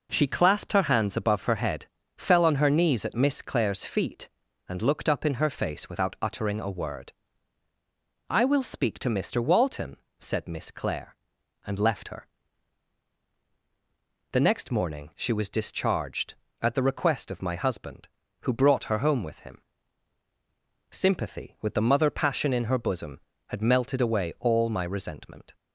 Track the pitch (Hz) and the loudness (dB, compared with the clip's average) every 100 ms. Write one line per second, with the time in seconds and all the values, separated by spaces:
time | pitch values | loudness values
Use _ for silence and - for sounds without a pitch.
0 | _ - 139 - 180 208 - 202 151 123 | _ 0 0 4 4 4 2 2 4 4
1 | 104 104 110 104 - 113 110 80 - _ | 4 2 2 2 0 0 0 -4 -8 _
2 | _ - - 175 165 139 147 151 175 120 | _ -12 2 4 6 4 4 4 4 2
3 | - 117 139 - - 123 107 98 - - | 0 0 0 0 -2 0 0 0 -2 -2
4 | 147 - - _ _ _ - 92 117 151 | -2 -6 -16 _ _ _ -8 -2 0 0
5 | - 143 151 123 151 - 87 76 - 87 | 0 0 0 0 -2 -2 -4 -4 -8 -4
6 | 95 - 107 - 107 104 98 92 76 69 | -4 -2 -6 -2 -2 -2 -4 -4 -6 -6
7 | 65 _ _ _ _ _ _ _ _ _ | -14 _ _ _ _ _ _ _ _ _
8 | _ _ _ 175 262 285 254 - 117 - | _ _ _ 0 2 2 0 -2 -2 0
9 | 127 104 - 120 123 190 262 - 71 - | -2 -2 -2 -2 2 2 2 -2 -8 -10
10 | _ _ - 92 82 82 - - 107 78 | _ _ -4 -4 -4 -6 -6 -4 -4 -4
11 | - _ _ _ _ _ - 98 110 107 | -8 _ _ _ _ _ -6 0 0 0
12 | - - - _ _ _ _ _ _ _ | -10 -14 -16 _ _ _ _ _ _ _
13 | _ _ _ _ _ _ _ _ _ _ | _ _ _ _ _ _ _ _ _ _
14 | _ _ _ 127 151 220 - 113 87 76 | _ _ _ 2 2 2 -2 0 0 -4
15 | 73 - - 107 104 110 - - 120 90 | -10 -6 -2 0 0 -2 -2 -2 -2 -2
16 | 71 - - - _ _ 120 135 127 - | -2 -6 -8 -12 _ _ -2 2 0 2
17 | 170 139 - 92 90 87 131 - - 65 | 0 0 -6 -4 -4 -2 -2 -4 -10 -14
18 | - _ _ _ - 117 139 135 - 107 | -20 _ _ _ -4 2 4 4 0 0
19 | 147 135 82 - - - _ _ _ _ | 2 0 -4 -10 -18 -18 _ _ _ _
20 | _ _ _ _ _ _ _ _ _ - | _ _ _ _ _ _ _ _ _ 0
21 | 190 190 104 - - _ 104 - 113 139 | 0 0 -4 -8 -12 _ -4 0 2 4
22 | 151 - 147 - 143 123 113 127 113 90 | 2 0 -2 0 0 0 0 0 0 -2
23 | 78 69 _ _ _ 101 113 127 120 127 | -6 -12 _ _ _ -2 2 2 2 0
24 | 120 110 85 - 120 117 117 101 87 98 | 0 2 -2 -2 2 2 2 0 -2 -2
25 | 92 76 - - - _ _ | -4 -6 -14 -18 -20 _ _